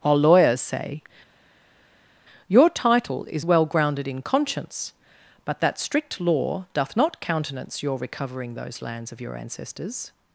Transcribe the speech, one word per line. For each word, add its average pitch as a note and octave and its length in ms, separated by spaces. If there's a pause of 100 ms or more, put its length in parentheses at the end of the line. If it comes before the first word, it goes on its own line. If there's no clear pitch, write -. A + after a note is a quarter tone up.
Our D3 120
lawyers D3 460
say, - 420 (1400)
your C4+ 220
title A#3 600
is D#3 160
well E3+ 220
grounded D3 420
in C3 140
conscience, - 720 (520)
but D3 160
that - 180
strict - 420
law D#3+ 520
doth C#3 220
not C#4+ 260
countenance C#3+ 600
your C#3 160
recovering B2+ 560
those B2 280
lands A#2 300
of A#2+ 100
your A#2+ 140
ancestors... C3 760 (240)